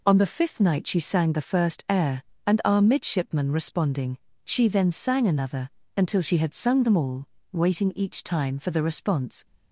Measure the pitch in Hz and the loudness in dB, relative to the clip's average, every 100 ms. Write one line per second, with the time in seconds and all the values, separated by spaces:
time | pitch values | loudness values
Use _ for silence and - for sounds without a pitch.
0 | - 196 196 - 330 - 190 147 - 175 | 4 4 2 0 -4 2 2 2 0 -2
1 | - 185 160 151 - 180 170 - - 196 | 0 0 2 -2 0 0 0 -2 -2 0
2 | 147 131 - - - 214 - 202 208 269 | 0 -2 -8 -8 -2 0 2 4 4 2
3 | - 190 - 151 139 156 - 180 151 139 | 0 -4 -2 -2 0 -2 -2 -2 -2 -2
4 | 127 127 _ - - - 226 196 185 165 | -4 -8 _ -20 -6 0 2 2 0 0
5 | - 262 226 147 135 135 127 - - - | -2 0 2 0 -2 -4 -8 -12 -8 -2
6 | 185 196 165 165 156 - 240 269 240 190 | 0 0 0 0 0 -2 0 2 2 2
7 | 135 127 139 - _ 175 175 180 196 190 | 0 -6 -12 -20 _ -2 0 0 -2 -2
8 | 196 - - 170 135 139 - 156 156 156 | -6 -6 -4 -2 -2 -4 -2 -2 -2 -2
9 | - 156 123 - - _ _ | -2 -2 -2 -8 -14 _ _